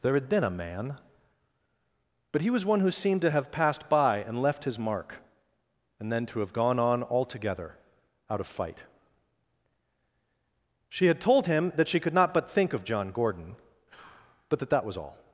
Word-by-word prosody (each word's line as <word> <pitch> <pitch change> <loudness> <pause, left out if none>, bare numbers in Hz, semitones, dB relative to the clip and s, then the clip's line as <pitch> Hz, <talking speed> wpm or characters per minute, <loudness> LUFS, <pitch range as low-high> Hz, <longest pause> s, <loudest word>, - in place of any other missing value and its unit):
There 125 - +1
had 135 -2 0
been 210 -1 +3
a - - +1
man, 90 +9 -8 1.4
but 150 - 0
he 210 - +1
was 245 -5 0
one 215 0 +3
who 190 -1 +3
seemed 190 +1 0
to 165 -1 +3
have 145 -2 -1
passed 150 -1 0
by 145 -8 +5
and 115 +4 -6
left 145 +1 0
his 130 -4 -4
mark, 110 -2 -6 0.8
and 110 +2 -7
then 115 +1 -1
to 115 0 -6
have 100 -2 -5
gone 120 +1 +2
on 120 +1 +2
altogether 120 -5 -4 0.5
out - - -3
of - - -7
fight. - - -8 2.0
She 185 - +1
had 165 -1 +4
told 255 +8 +5
him 165 +2 +1
that 160 -1 +3
she 170 +1 +2
could 165 0 -3
not 180 -1 +5
but 165 -3 0
think 195 -3 +2
of 95 - -5
John 100 -4 -3
Gordon, 100 -3 -3 0.9
but - - 0
that - - -7
that - - +2
was - - -7
all. - - -12
140 Hz, 185 wpm, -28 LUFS, 115-170 Hz, 2.0 s, by